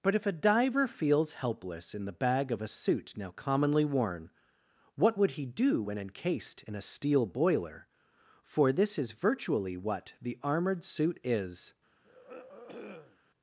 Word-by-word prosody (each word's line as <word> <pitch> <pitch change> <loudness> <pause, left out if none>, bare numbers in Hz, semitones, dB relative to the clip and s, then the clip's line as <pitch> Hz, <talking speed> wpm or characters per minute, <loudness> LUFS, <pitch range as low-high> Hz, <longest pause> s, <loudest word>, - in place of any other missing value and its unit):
But 195 +1 +3
if 215 0 0
a 200 - +2
diver 240 - +4
feels 155 -6 +2
helpless 90 -9 -5
in 105 -1 -6
the 100 - -6
bag 125 +7 0
of 115 -3 -2
a 110 - -4
suit - - -1
now 95 -3 -7
commonly 145 +7 +2
worn, 110 - -2 0.6
what 215 +7 +4
would 200 -1 +4
he 145 -4 -6
do 225 - +1
when 105 0 -5
encased 100 - -4
in 105 - -10
a 100 - -7
steel 140 +4 +2
boiler; 95 - 0 0.6
for 135 -3 +3
this 205 -2 +2
is 115 -5 -3
virtually 105 - 0
what 105 +3 -5
the 120 0 -6
armored 170 +5 0
suit 160 +3 0
is! 100 -8 -3
135 Hz, 150 wpm, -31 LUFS, 105-175 Hz, 0.6 s, diver